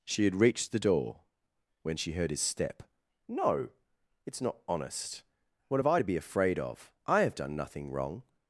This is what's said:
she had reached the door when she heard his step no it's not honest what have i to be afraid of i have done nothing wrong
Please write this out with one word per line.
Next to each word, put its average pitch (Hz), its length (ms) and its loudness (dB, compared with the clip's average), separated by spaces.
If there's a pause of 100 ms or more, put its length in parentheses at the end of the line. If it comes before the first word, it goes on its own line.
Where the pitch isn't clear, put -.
she - 220 2
had 92 100 6
reached 113 360 4
the 117 80 0
door 80 440 2 (600)
when 80 140 -4
she 82 160 -6
heard 85 180 -2
his 73 100 -4
step - 440 -4 (440)
no 226 420 0 (560)
it's - 160 -8
not 123 160 -2 (100)
honest - 560 -4 (440)
what 135 100 0
have 131 80 0
i 170 140 4
to - 60 2
be 92 120 0
afraid 90 440 0
of 62 320 -8 (140)
i 190 160 4
have 139 140 0
done 73 200 -6
nothing 71 360 -8
wrong 69 320 -4 (260)